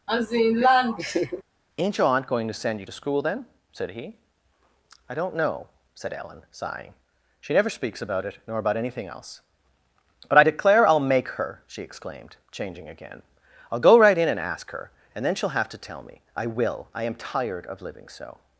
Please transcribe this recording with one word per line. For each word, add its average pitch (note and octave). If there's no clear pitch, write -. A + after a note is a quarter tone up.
"Ain't G3+
your D#3
aunt C3
going A2+
to G#2+
send A2
you F#2+
to G#2
school, C#3+
then?" G3+
said F2+
he. C3+
"I B2+
don't E3
know," A#2
said -
Ellen, D#2+
sighing -
"she -
never G#3
speaks -
about F#2+
it, G2
nor A2+
about G#2
anything A#2+
else. -
But C#3+
I D3
declare G3
I'll D#3+
make C3+
her!" -
she -
exclaimed, C#2+
changing F2
again. G#1+
"I'll A#2+
go G3
right G#3
in E3
and A2+
ask E2+
her, -
and A#2
then F3
she'll D#3
have A2+
to G#2+
tell C#2+
me. G1+
I A#2
will! A2
I A2+
am A#2
tired A2
of F#2+
living D#2
so. -